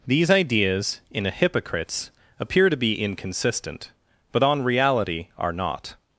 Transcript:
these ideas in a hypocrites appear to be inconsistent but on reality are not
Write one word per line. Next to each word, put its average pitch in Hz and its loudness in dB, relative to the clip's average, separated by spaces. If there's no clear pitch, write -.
these 156 4
ideas 107 2
in 104 -4
a 95 0
hypocrites - -2
appear 185 2
to 156 0
be 113 -2
inconsistent 95 -6
but 120 2
on 143 2
reality 120 0
are 85 -2
not 87 -6